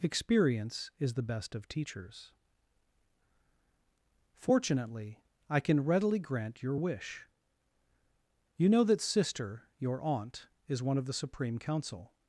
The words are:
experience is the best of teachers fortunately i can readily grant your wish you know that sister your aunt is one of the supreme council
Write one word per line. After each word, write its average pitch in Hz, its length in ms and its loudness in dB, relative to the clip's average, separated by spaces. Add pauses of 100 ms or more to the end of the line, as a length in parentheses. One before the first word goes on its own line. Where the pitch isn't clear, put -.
experience 139 920 0
is 131 160 0
the 127 80 -2
best 113 320 -6
of 107 140 -8
teachers - 640 -8 (2000)
fortunately 117 880 0 (280)
i 147 120 4
can 143 260 4
readily 196 320 4
grant 120 460 -4
your 135 120 -2
wish 151 520 -4 (1300)
you 180 140 4
know 233 160 6
that 208 160 4
sister 117 600 -2 (140)
your 131 240 -4
aunt 127 460 -4 (220)
is 127 120 -2
one 139 160 0
of 131 60 0
the 131 80 -6
supreme 123 460 -6
council 123 560 -6 (160)